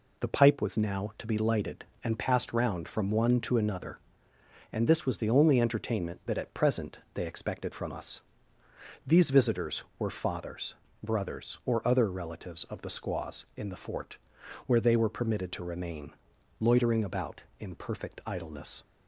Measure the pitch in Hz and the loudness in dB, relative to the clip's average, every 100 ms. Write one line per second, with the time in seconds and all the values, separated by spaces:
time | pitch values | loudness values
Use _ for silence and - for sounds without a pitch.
0 | _ _ 117 - 143 147 104 - 107 98 | _ _ -4 6 6 6 -2 0 0 0
1 | 104 - 113 107 110 113 92 - - _ | -4 -6 -4 0 2 0 -2 -8 -16 _
2 | 127 110 - 127 - 117 120 90 78 - | -4 -2 0 0 2 0 0 0 -4 -2
3 | 101 110 117 123 - 120 107 92 - - | 0 2 2 2 2 0 0 -2 -8 -12
4 | _ _ _ _ _ - - 107 113 - | _ _ _ _ _ -20 -8 0 4 4
5 | - 110 107 127 160 131 117 107 - 110 | 2 0 4 6 6 6 4 0 -2 -2
6 | 85 85 - 101 - - 151 131 76 - | -2 -6 -4 -4 -4 0 0 0 -4 -12
7 | _ - 85 - - 92 90 - 87 - | _ -6 -6 -4 -4 -4 -6 -6 -8 -4
8 | - - _ _ _ _ _ - - - | -6 -6 _ _ _ _ _ -20 -20 -18
9 | 131 170 160 135 120 90 80 - - _ | 4 4 6 6 4 0 -4 -6 -10 _
10 | 101 - 101 85 73 - - - _ _ | -6 -2 -4 -4 -8 -10 -10 -12 _ _
11 | 107 110 98 69 - - - 117 123 123 | -4 -2 -2 -8 -10 -8 -2 0 2 2
12 | 107 92 82 82 90 82 - 107 - - | 2 -2 -8 -8 -8 -8 -6 -8 0 0
13 | 107 82 71 - - - 104 90 - 82 | 0 -4 -2 -6 -8 -8 -8 -8 -8 -8
14 | - - _ _ - - - 120 113 117 | -8 -16 _ _ -18 -16 2 4 6 4
15 | 113 - 113 107 92 - 87 87 87 78 | 2 0 -2 -2 -4 -6 -6 -4 -4 -6
16 | 71 - _ _ _ _ 113 123 120 113 | -10 -16 _ _ _ _ 4 4 4 2
17 | 104 98 80 - - _ 98 85 - 107 | 0 -2 -4 -8 -20 _ -10 -8 -8 -6
18 | - - - 92 80 76 80 - - _ | -8 -8 -6 -6 -6 -8 -6 -6 -8 _